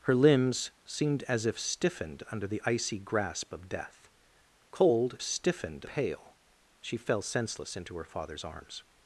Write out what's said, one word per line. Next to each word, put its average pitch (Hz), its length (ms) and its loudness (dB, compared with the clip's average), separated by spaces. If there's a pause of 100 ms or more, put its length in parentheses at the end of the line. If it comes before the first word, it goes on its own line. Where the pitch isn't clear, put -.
Her 131 100 6
limbs 127 560 6 (120)
seemed 147 400 0
as 113 220 0
if 110 140 0
stiffened - 720 -2
under 104 160 -4
the 104 180 -4
icy 117 320 0
grasp 98 560 -2
of 90 160 -14
death. - 400 -10 (640)
Cold 123 500 4
stiffened - 640 -4
pale, - 500 -4 (440)
she - 160 -6
fell 110 260 0
senseless - 540 -4
into 90 200 -8
her 82 80 -6
father's 78 400 -8
arms. 80 380 -12 (240)